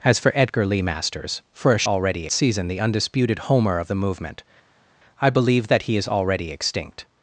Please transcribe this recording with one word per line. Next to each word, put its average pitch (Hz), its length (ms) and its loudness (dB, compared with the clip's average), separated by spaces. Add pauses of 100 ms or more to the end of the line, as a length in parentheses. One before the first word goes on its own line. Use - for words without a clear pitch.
As 127 140 4
for - 160 2
Edgar 117 320 2
Lee 98 160 0
Masters, 78 600 -6 (100)
for 131 200 2
a 107 120 0
already 92 460 0
season 101 380 0
the 92 120 -4
undisputed 110 600 0
Homer 107 400 2
of 82 80 -6
the 101 80 -4
movement, 95 480 -4 (800)
I 139 100 4
believe 123 380 2
that 120 140 2
he 113 140 -2
is 101 120 -2
already 92 420 0
extinct. - 560 -8 (160)